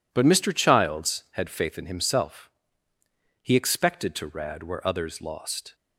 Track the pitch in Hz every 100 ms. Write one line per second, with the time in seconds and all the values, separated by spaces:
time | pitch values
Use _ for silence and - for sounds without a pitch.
0 | _ - 135 185 - 175 - 123 85 78
1 | 80 - _ - 90 - 82 - 78 90
2 | - 131 80 - - _ _ _ _ _
3 | _ _ _ _ - 127 - - 175 -
4 | 92 - 78 78 76 78 85 90 95 92
5 | 82 - 80 78 - - - _ _